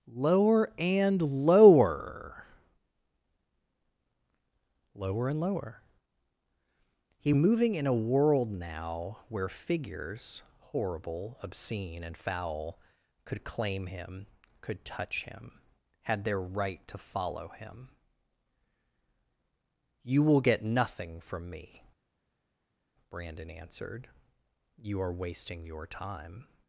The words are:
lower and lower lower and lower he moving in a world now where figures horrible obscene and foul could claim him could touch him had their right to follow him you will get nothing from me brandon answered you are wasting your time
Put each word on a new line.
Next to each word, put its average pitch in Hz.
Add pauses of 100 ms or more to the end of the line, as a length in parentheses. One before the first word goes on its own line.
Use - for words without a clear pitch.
lower 190
and 190
lower 143 (2500)
lower 104
and 151
lower 180 (1400)
he 147
moving 220
in 147
a 131
world 123
now 85
where 98
figures 101 (200)
horrible 92
obscene 92
and 85
foul 85 (460)
could -
claim 98
him 90 (340)
could -
touch -
him - (420)
had 104
their 104
right 92
to -
follow 82
him 104 (2250)
you 135
will 151
get 117
nothing 107
from 87
me 82 (1300)
brandon 85
answered 95 (680)
you 101
are 90
wasting 87
your 80
time 92 (220)